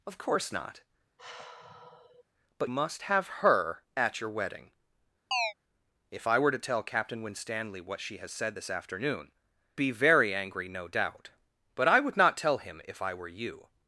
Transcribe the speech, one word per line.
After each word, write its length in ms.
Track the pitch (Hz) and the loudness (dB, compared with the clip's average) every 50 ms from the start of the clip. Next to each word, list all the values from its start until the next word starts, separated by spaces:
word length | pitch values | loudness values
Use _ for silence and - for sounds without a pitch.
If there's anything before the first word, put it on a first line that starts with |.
| _ | _
"Of 100 | 202 196 | -14 -12
course 340 | - - - - 196 - - | -6 0 2 2 2 0 -2
not; 300 | 107 87 67 - - - _ _ _ _ _ _ _ _ - - - - - - - - - - - - - - - - - _ _ - _ _ _ _ _ _ _ | -4 -6 -6 -6 -12 -16 _ _ _ _ _ _ _ _ -18 -16 -16 -14 -16 -16 -18 -20 -20 -20 -20 -20 -20 -20 -20 -20 -20 _ _ -20 _ _ _ _ _ _ _
but 120 | _ 151 | _ -4
must 360 | 120 123 139 151 160 - - - | -2 0 -2 -2 -2 -4 -10 -2
have 360 | - 196 196 185 - - - | 2 2 2 2 0 -8 4
her 440 | - 202 131 98 85 80 87 - _ _ _ | 6 8 8 8 4 0 -4 -8 _ _ _
at 240 | 135 123 113 - - | 2 2 2 0 -2
your 100 | 117 110 | -6 -4
wedding." 440 | 107 107 98 87 - - 62 - _ _ _ _ _ _ _ _ _ _ _ _ - - 349 330 311 _ _ _ _ _ _ _ _ _ _ _ | -2 -2 -4 -4 -6 -12 -18 -20 _ _ _ _ _ _ _ _ _ _ _ _ -2 -2 -2 -4 -6 _ _ _ _ _ _ _ _ _ _ _
"If 160 | - 101 - | -14 -6 0
I 100 | 113 113 | 2 4
were 140 | 127 143 147 | 6 6 4
to 80 | 135 123 | 2 2
tell 240 | - - 127 110 | -2 -2 -2 -2
Captain 400 | 104 - - 113 107 - 120 113 | -2 0 -2 -2 -2 -2 -6 -8
Winstanley 560 | 110 107 101 - - - 113 110 113 107 98 92 | -8 -8 -10 -10 -8 -6 -6 -6 -6 -6 -10 -12
what 220 | 85 92 98 - | -8 -8 -8 -8
she 160 | - - 107 | -8 -10 -10
has 160 | 90 92 - | -12 -12 -12
said 240 | - - 117 110 104 | -6 -4 -4 -4 -4
this 160 | 95 - - | -6 -8 -6
afternoon" 600 | 95 87 - - - 92 123 147 127 80 71 - _ _ _ _ _ _ _ _ _ | -6 -6 -4 -6 -6 -4 -2 -2 -4 -4 -8 -14 _ _ _ _ _ _ _ _ _
"Be 140 | - 139 135 | -2 -2 -2
very 440 | 120 107 131 156 165 151 117 104 95 | 0 4 6 6 6 6 6 4 0
angry, 340 | 98 98 95 - 95 90 92 | -2 -4 -4 -6 -8 -8 -6
no 180 | 92 92 87 | -8 -10 -10
doubt. 440 | 85 - 113 101 90 - - _ - _ _ _ _ _ _ _ _ _ | -4 -2 -2 -2 -2 -4 -10 _ -20 _ _ _ _ _ _ _ _ _
But 140 | - 127 160 | 2 4 6
I 100 | 202 254 | 6 6
would 160 | 285 277 - | 4 2 4
not 220 | 202 185 165 - | 6 6 6 6
tell 220 | - - 156 139 110 | 4 0 2 0 0
him 240 | - 95 82 80 - | -2 -12 -14 -14 -14
if 160 | - 92 - | -14 -10 -6
I 140 | 95 95 92 | -4 -4 -4
were 140 | 90 87 87 | -6 -10 -12
you." 400 | 85 98 117 107 71 - - _ _ _ _ | -8 -6 -8 -8 -8 -10 -18 _ _ _ _